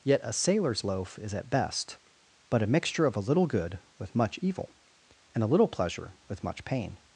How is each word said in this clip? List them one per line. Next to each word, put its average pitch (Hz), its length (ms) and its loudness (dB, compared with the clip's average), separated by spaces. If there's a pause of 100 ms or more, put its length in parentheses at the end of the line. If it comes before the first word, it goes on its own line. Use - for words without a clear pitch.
Yet 135 200 4
a 117 100 -6
sailor's 175 500 0
loaf 95 360 -4
is 104 140 -8
at - 180 -6
best, - 460 -2 (520)
but 113 140 4
a 101 40 2
mixture 160 380 2
of 123 100 2
a 104 60 0
little 147 240 2
good 92 320 -2 (220)
with - 160 -10
much 117 260 2
evil, 185 300 -4 (640)
and 117 80 2
a 110 40 2
little 180 200 6
pleasure 87 480 -4 (120)
with - 160 -8
much 87 220 -8
pain. 107 320 -4 (180)